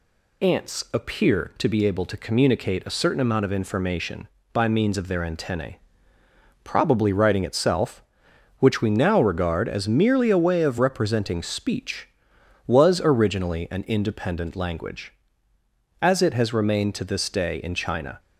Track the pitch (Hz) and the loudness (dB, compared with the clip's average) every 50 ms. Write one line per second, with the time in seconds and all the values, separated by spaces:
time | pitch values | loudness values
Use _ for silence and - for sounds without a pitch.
0 | _ _ _ _ _ _ _ _ 190 185 156 113 - - - - - _ - 117 | _ _ _ _ _ _ _ _ 2 2 2 0 -2 -6 -10 -10 -8 _ -6 -6
1 | - - - - 220 170 107 87 78 - _ - - 110 104 107 104 104 92 90 | -6 -6 -4 2 2 2 4 2 -2 -6 _ -4 -2 0 0 2 2 0 0 -2
2 | 90 - - - - - 113 117 139 135 117 - - 110 92 90 - 101 - - | -6 -6 -8 -12 -6 -2 2 4 4 4 4 2 0 -4 -4 -4 -4 -8 -6 -2
3 | - 175 160 139 131 117 110 110 101 92 101 95 92 - - 95 92 90 90 82 | 0 0 0 0 0 0 0 0 -2 -2 -2 -4 -4 -4 -4 -4 -2 -2 -4 -4
4 | - - - - - - _ _ _ _ _ 117 113 113 110 113 107 104 95 98 | -6 -8 -10 -12 -16 -18 _ _ _ _ _ 0 2 2 2 2 2 2 0 -2
5 | 87 87 92 87 85 82 82 - - - 95 82 69 57 - _ _ _ _ _ | -4 -4 -4 -4 -2 -4 -6 -8 -8 -8 -6 -8 -8 -10 -14 _ _ _ _ _
6 | _ _ _ _ _ _ _ _ _ _ _ _ _ - - - 208 165 131 104 | _ _ _ _ _ _ _ _ _ _ _ _ _ -2 0 0 2 2 2 2
7 | 110 104 95 98 107 107 101 98 92 67 - - - - 90 85 113 - - - | 2 0 2 4 4 4 4 2 -2 -4 -6 -2 -2 0 0 0 -2 -4 -6 -20
8 | _ _ _ _ _ _ _ _ _ _ _ _ 135 135 - - 120 110 104 107 | _ _ _ _ _ _ _ _ _ _ _ _ 2 4 4 4 0 2 2 2
9 | 139 190 220 196 131 101 87 85 87 85 82 85 104 - - 104 95 107 110 139 | 2 4 4 4 4 2 2 0 0 0 0 -2 -2 -2 -4 -4 -2 0 2 2
10 | 196 240 269 269 247 226 202 175 165 175 180 170 160 147 123 117 123 135 - - | 4 4 2 2 2 2 2 2 2 2 2 2 0 0 2 2 0 0 0 -2
11 | 113 98 113 110 98 - 92 85 - - - - - 269 220 - - - - - | -2 0 0 -2 -2 -2 -4 -6 -6 -8 -10 -6 -4 -4 -4 -4 -6 -10 -12 -12
12 | - _ _ _ _ _ _ _ _ _ _ _ _ - 117 131 151 180 185 175 | -14 _ _ _ _ _ _ _ _ _ _ _ _ 4 6 6 6 6 4 4
13 | - 160 139 113 110 101 95 98 92 87 82 82 87 - - 95 - - 113 104 | 2 2 4 4 4 2 2 -2 -2 -2 -2 -4 -6 -6 -6 -8 -4 -2 -2 -2
14 | 101 107 101 - - 95 87 82 87 82 - 95 90 87 85 80 - 50 - - | -2 -2 -4 -6 -6 -6 -4 -4 -6 -6 -6 -6 -6 -6 -6 -8 -10 -12 -12 -12
15 | - - _ _ _ _ _ _ _ _ _ _ _ _ _ _ _ _ _ _ | -16 -18 _ _ _ _ _ _ _ _ _ _ _ _ _ _ _ _ _ _
16 | - 180 190 185 185 165 117 120 120 113 120 110 107 107 107 104 101 104 98 - | 2 2 4 4 2 0 2 0 0 2 2 0 2 2 2 2 0 0 -2 -4
17 | 95 92 98 95 - - - 101 87 82 80 78 82 85 90 - - - 82 82 | -4 -4 -2 -4 -4 -4 -2 -2 -2 -2 -4 -4 -6 -6 -6 -4 -4 -4 -4 -4
18 | 73 65 - - _ _ _ | -6 -10 -12 -14 _ _ _